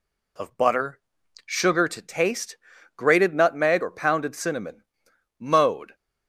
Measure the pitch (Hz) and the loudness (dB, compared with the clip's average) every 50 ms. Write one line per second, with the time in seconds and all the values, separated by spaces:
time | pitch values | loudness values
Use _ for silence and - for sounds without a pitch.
0 | _ _ _ _ _ _ _ - 98 - _ - 123 123 117 127 135 139 143 _ | _ _ _ _ _ _ _ -16 -16 -16 _ 0 0 2 2 0 -6 -6 -12 _
1 | _ _ _ _ _ _ _ - _ - - - - 185 165 - 175 156 - 110 | _ _ _ _ _ _ _ -20 _ -10 -6 -2 0 0 2 2 -2 -2 -4 -14
2 | _ - - 156 170 196 240 - - - - _ _ _ - - - _ _ - | _ -14 -4 -2 -2 -2 -2 -6 -12 -14 -16 _ _ _ -20 -20 -20 _ _ -2
3 | 120 147 160 175 196 185 156 151 165 170 143 147 151 156 170 180 135 92 - - | 2 4 4 4 4 2 4 2 2 2 2 0 0 0 2 0 -2 -6 -8 -4
4 | - 156 156 160 147 143 - - - 170 151 123 98 80 - _ _ _ _ _ | -2 -2 -2 0 -4 -8 -10 -6 -6 -6 -6 -6 -10 -12 -14 _ _ _ _ _
5 | _ _ _ _ _ _ _ _ 117 135 156 156 147 123 90 71 73 - _ _ | _ _ _ _ _ _ _ _ -4 2 4 4 4 2 0 -4 -14 -20 _ _
6 | _ _ _ _ _ | _ _ _ _ _